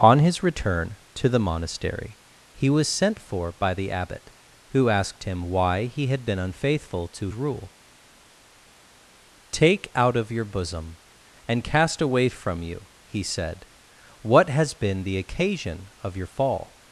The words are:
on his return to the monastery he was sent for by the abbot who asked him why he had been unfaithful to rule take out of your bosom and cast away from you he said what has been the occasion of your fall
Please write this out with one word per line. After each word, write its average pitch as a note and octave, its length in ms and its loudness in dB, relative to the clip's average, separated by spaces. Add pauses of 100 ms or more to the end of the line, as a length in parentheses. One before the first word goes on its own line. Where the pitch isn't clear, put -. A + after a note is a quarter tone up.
on A#2 160 10
his E3+ 240 4
return G2 540 -2 (180)
to - 160 0
the A#2+ 80 2
monastery F2 800 -4 (380)
he C#3 160 0
was D3 160 2
sent G#3 320 0
for F2 400 -6
by F#2 160 0
the F#2+ 160 -4
abbot - 400 -6 (380)
who C3 200 4
asked G2+ 360 0
him F2+ 180 -4
why F#2 420 2
he C3 220 -4
had C3 180 -2
been G2+ 140 -2
unfaithful F#2 720 -4
to G2+ 240 -8
rule A#2+ 400 -6 (1800)
take F3 440 4
out B2 180 4
of A2+ 160 0
your A2+ 140 -2
bosom E2+ 540 -6 (500)
and A#2 160 0
cast D#3 360 0
away B2+ 280 2
from E2+ 340 -4
you E2 240 -10 (200)
he G2+ 180 -4
said F2 420 -6 (560)
what B2+ 260 6
has D3 240 2
been F#2+ 300 -2
the F#2+ 160 -2
occasion F#2+ 720 -4 (100)
of F#2+ 160 -6
your F#2 120 -6
fall A2+ 480 -2 (160)